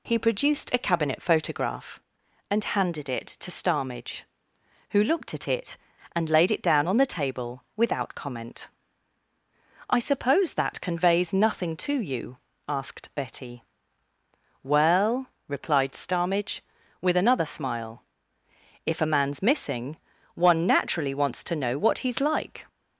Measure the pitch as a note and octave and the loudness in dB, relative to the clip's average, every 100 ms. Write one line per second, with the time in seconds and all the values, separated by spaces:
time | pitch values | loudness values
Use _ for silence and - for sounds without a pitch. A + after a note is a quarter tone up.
0 | - A#3 A3+ G3+ C#4+ D4 - B3 - F3 | 0 2 2 2 0 0 -2 -4 0 0
1 | C#3+ A#2+ - D#3+ E3 - B2 A#2+ - - | 0 -2 2 2 0 -4 -4 -4 -12 -20
2 | _ _ _ _ _ G#3 - G3+ F#3 D#3+ | _ _ _ _ _ -2 0 0 0 -2
3 | C3+ B2+ - - - - F#3+ D3+ C3 A#2+ | -4 -4 -6 -10 -6 -2 0 0 -2 -8
4 | - - - _ _ _ _ _ _ G3+ | -10 -12 -16 _ _ _ _ _ _ 2
5 | G#3+ D#4+ - D3+ - B2+ - - _ _ | 2 0 -2 -6 -2 -2 -4 -12 _ _
6 | - E3+ D#3+ D#3 F3+ - F3+ D3+ D#3+ A3 | -8 -4 4 4 4 2 2 2 4 2
7 | C4+ - C#3 B2+ A#2+ B2+ _ - A3+ D#3 | 2 0 -2 -2 -6 -8 _ -2 0 0
8 | - - C#3+ A#2+ A2+ - - _ _ _ | -4 -6 -8 -6 -8 -12 -14 _ _ _
9 | _ _ _ _ _ _ _ _ - A#3+ | _ _ _ _ _ _ _ _ -2 -2
10 | - C#4 B3 E4 F#4 - C3+ - - E3+ | 0 0 2 2 2 0 -2 -4 -4 2
11 | F3 E3+ F3+ F#3+ G#3+ - E3+ D#3+ - C#4+ | 4 4 2 2 2 0 -6 -4 -2 -2
12 | E3+ B2 A#2 B2+ _ _ - C#3 C3 - | -2 -4 -6 -12 _ _ -6 -6 -6 -12
13 | - - B2+ - B2 A#2+ _ _ _ _ | -10 -8 -8 -8 -10 -12 _ _ _ _
14 | _ _ _ _ _ _ C3+ D3 D#3+ F3+ | _ _ _ _ _ _ 2 4 6 4
15 | G#3+ B3+ C4 _ - C#3 - C#3+ C#3 - | 2 -2 -6 _ -8 -8 2 2 2 -4
16 | - F3+ F3+ G3 G3+ - _ _ _ _ | -2 0 0 -2 -4 -10 _ _ _ _
17 | F3+ F3 G#3 B3+ D3 - C3+ A#2 A2+ A#2 | 0 4 4 2 0 -2 -4 -4 -6 -10
18 | _ _ _ _ _ _ _ _ - D#3+ | _ _ _ _ _ _ _ _ -6 -2
19 | D#3 D3+ C#3 C#3+ G3+ D4+ - B2 B2+ D#3 | 2 2 0 0 0 0 -2 -4 -6 -10
20 | _ _ _ - F3 E3 F3 C4 - - | _ _ _ 2 4 4 4 2 0 -4
21 | C#3+ C3+ C#3+ - - D#3+ B2+ C#3 G#3+ - | -2 0 0 0 -4 -2 0 2 0 0
22 | B3+ A#3 C#4+ D4 - - - _ _ | -2 0 0 -2 -4 -14 -20 _ _